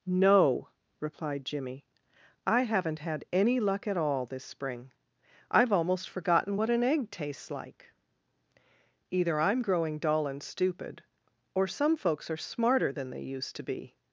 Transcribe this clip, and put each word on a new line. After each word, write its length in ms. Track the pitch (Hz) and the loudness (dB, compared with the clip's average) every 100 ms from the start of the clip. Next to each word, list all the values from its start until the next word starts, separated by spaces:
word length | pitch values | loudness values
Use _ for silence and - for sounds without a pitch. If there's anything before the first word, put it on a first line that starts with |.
"No," 640 | - 185 190 202 151 123 - _ _ _ | 0 4 6 8 6 4 -4 _ _ _
replied 460 | 151 - 156 143 | -10 -6 -4 -4
Jimmy, 400 | 131 147 131 135 _ _ _ _ - _ - | -4 -6 -6 -10 _ _ _ _ -20 _ 0
"I 160 | 233 | 0
haven't 360 | 247 208 165 156 | 2 0 0 -4
had 260 | 156 156 - | -4 -6 0
any 280 | 185 220 254 | 2 4 2
luck 280 | 208 196 214 | 0 0 -2
at 100 | 185 | 0
all 280 | 151 135 | 0 0
this 180 | 127 131 | -2 -8
spring. 480 | - - 139 123 131 _ _ _ _ - _ | -10 -6 -6 -6 -10 _ _ _ _ -20 _
I've 200 | 185 240 | 2 4
almost 380 | 196 165 180 - | 2 2 -2 -4
forgotten 480 | 185 165 170 - | -6 2 2 2
what 140 | 202 220 | -2 0
an 140 | 240 | 0
egg 280 | 240 302 220 | 2 0 -4
tastes 400 | - 147 143 - | -6 -6 -6 -8
like. 420 | 139 131 - - _ _ _ _ _ _ _ _ _ _ _ _ | -10 -10 -16 -20 _ _ _ _ _ _ _ _ _ _ _ _
Either 300 | 185 170 151 | 0 0 2
I'm 200 | 170 254 | 2 0
growing 380 | 226 180 160 151 | 0 0 0 0
dull 280 | 160 156 147 | 0 2 0
and 140 | 139 | -6
stupid, 600 | - - 185 185 - - _ _ _ _ _ | -10 -2 -2 0 -10 -12 _ _ _ _ _
or 120 | 190 190 | -2 -2
some 300 | - 294 320 | 0 0 2
folks 340 | 180 151 - | 0 -2 -4
are 60 | 160 | -8
smarter 560 | - - 226 262 160 | -6 -2 0 2 0
than 180 | 139 131 | -2 -8
they 100 | 135 | -8
used 340 | 135 135 127 - | -8 -8 -8 -10
to 60 | |
be. 320 | - 117 127 _ _ | -6 -6 -8 _ _